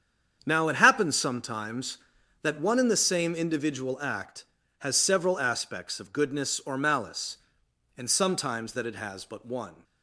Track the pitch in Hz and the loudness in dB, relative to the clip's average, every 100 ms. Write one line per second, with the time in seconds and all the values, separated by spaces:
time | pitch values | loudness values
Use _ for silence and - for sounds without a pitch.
0 | _ _ _ _ - 160 160 135 240 254 | _ _ _ _ 0 2 2 8 8 8
1 | 175 127 147 123 120 110 107 120 127 - | 0 0 -2 -4 -6 -8 -6 -6 -8 -12
2 | _ _ _ _ 156 151 175 247 254 190 | _ _ _ _ -2 0 0 2 4 4
3 | - 180 170 170 165 156 151 131 131 131 | 2 2 0 0 0 0 0 -2 -6 -4
4 | 143 104 95 - - _ _ _ 139 127 | -4 -4 -6 -16 -20 _ _ _ 0 2
5 | - 190 180 180 123 113 - 92 - - | 4 4 2 2 0 0 -4 -10 -8 -10
6 | 98 139 147 143 135 - - 135 151 143 | -6 0 0 0 -2 -4 -4 0 2 2
7 | 95 - - - _ _ _ _ _ - | -2 -8 -10 -12 _ _ _ _ _ -10
8 | 123 - 190 180 139 113 113 123 117 101 | -2 2 2 2 -2 -4 -4 -6 -6 -6
9 | 107 95 - 107 120 127 98 80 _ _ | -8 -10 -12 -14 -8 -8 -8 -14 _ _